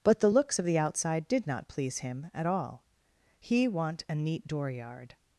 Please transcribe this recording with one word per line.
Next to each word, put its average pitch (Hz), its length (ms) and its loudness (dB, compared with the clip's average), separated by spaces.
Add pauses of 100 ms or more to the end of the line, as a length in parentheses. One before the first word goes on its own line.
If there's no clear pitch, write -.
But 214 160 6
the 214 100 6
looks 254 300 4
of 180 80 -2
the 170 120 4
outside 160 500 0
did 254 180 0
not 131 220 -4
please 131 300 -4
him 131 360 -8
at 165 120 -4
all. 156 380 -4 (540)
He 247 300 0
want 165 400 -2
a 160 60 -4
neat 156 340 -2
dooryard. 123 640 -8 (280)